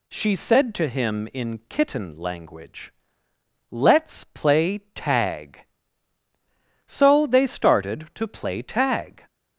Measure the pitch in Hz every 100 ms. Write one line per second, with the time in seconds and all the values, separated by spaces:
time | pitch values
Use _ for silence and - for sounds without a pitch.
0 | _ - 220 196 - 247 262 - 151 127
1 | 117 107 107 131 117 113 _ - 302 123
2 | 90 78 87 87 82 82 80 - - _
3 | _ _ _ _ _ _ _ 117 147 269
4 | - - - - 151 147 165 202 _ -
5 | 151 127 101 80 73 - _ _ _ _
6 | _ _ _ _ _ _ _ _ _ -
7 | 277 294 294 254 269 - 202 113 95 120
8 | 156 - 220 - 98 95 123 220 269 170
9 | 82 - _ _ _